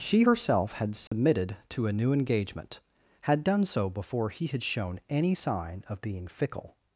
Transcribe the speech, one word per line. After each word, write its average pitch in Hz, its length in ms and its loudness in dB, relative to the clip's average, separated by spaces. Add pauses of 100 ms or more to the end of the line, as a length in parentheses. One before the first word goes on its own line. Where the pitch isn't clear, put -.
She 220 220 4
herself 139 540 4
had 107 200 -2
submitted 110 600 0 (140)
to 113 180 0
a 101 40 0
new 117 200 2
engagement, 123 680 -2 (440)
had 147 200 2
done 202 220 4
so 98 260 0
before 104 380 -2
he 165 180 -6
had 135 160 -4
shown 92 460 -4
any 170 260 2
sign 92 560 -4
of 104 140 -6
being 92 240 -6
fickle. - 500 -6 (200)